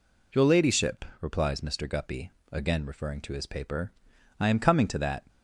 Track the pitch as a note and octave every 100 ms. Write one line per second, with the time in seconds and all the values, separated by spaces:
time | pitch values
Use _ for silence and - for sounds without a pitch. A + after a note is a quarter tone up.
0 | _ _ _ C3+ C#3 E3+ D#3 - D2 -
1 | - - D#2 - D2 C#2 D2+ - C#2+ D2+
2 | - B1+ - _ _ D#2 D2 E2 C#2 -
3 | D2 D2 - C#2 C2 C#2 C#2 D2 F#2 _
4 | _ _ _ _ G#2+ A2 E3 E3+ G2 E2+
5 | C#2+ C#2 _ _